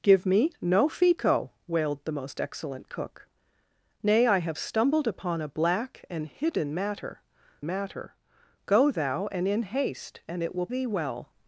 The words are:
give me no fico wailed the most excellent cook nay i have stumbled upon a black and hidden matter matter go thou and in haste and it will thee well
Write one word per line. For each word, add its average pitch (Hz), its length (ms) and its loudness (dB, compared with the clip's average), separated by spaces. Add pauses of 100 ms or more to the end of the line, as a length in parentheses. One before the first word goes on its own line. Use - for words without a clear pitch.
give 190 220 6
me 208 340 4
no 190 300 4
fico 180 600 2 (160)
wailed 156 380 -2
the 156 60 -2
most 139 300 -6
excellent 139 480 -8
cook - 380 -10 (720)
nay 214 240 4
i 208 140 2
have 165 180 -4
stumbled 269 500 0
upon 175 340 -4
a 151 120 -6
black 175 560 -2
and 160 160 -4
hidden 156 480 -4
matter 196 480 -6 (440)
matter 190 500 -6 (500)
go 247 260 4
thou 151 360 0
and 180 200 -2
in 208 180 2
haste 190 600 -4
and 175 160 -4
it 165 140 -2
will 180 120 -2
thee 254 180 -2
well 147 420 -2 (200)